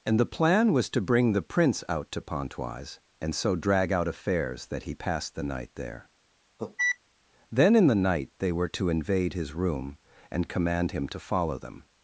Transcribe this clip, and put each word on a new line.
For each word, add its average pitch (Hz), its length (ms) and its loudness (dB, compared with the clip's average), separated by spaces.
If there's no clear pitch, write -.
And 110 140 4
the 120 60 6
plan 190 480 2
was 127 160 2
to 120 120 0
bring 120 320 4
the 95 100 2
Prince 160 440 2
out 78 240 -4
to - 100 -6
Pontoise 67 800 -8
and 78 140 -4
so 95 220 0
drag 95 340 2
out 90 160 0
affairs 76 600 -4
that 69 160 -6
he - 120 -8
passed - 400 -6
the 76 80 -6
night 65 320 -6
there. 58 340 -10
Then 165 240 6
in 196 120 8
the 117 80 6
night 90 340 0
they 92 120 0
were 85 180 -2
to 90 200 -2
invade 90 440 0
his 78 200 -4
room 76 440 -4
and 85 160 -2
command 87 440 0
him 71 180 -4
to 92 120 -10
follow 82 380 -4
them. 52 260 -16